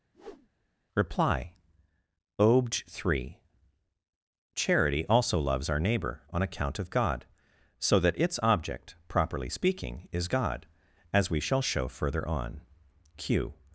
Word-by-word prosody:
Reply 85 - +1 0.8
Obj. 115 +3 +4
Three: 65 -1 -2 1.2
Charity 75 +1 +3
also 120 -4 +4
loves 70 -1 -1
our 75 -1 +1
neighbor 110 +8 -1
on 85 - -1
account 85 -7 -3
of - - -8
God, - - 0 0.5
so 100 - +4
that 90 0 +2
its 175 -4 +1
object, 90 - 0
properly 65 - -1
speaking, 185 - -2
is 85 0 -2
God, 130 -8 -1 0.5
as 100 -2 +3
we 80 - +1
shall 135 - +1
show 70 - 0
further - - -3
on 65 -7 -4 0.6
(Q. 75 -1 -1
90 Hz, 120 wpm, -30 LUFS, 75-115 Hz, 1.2 s, Obj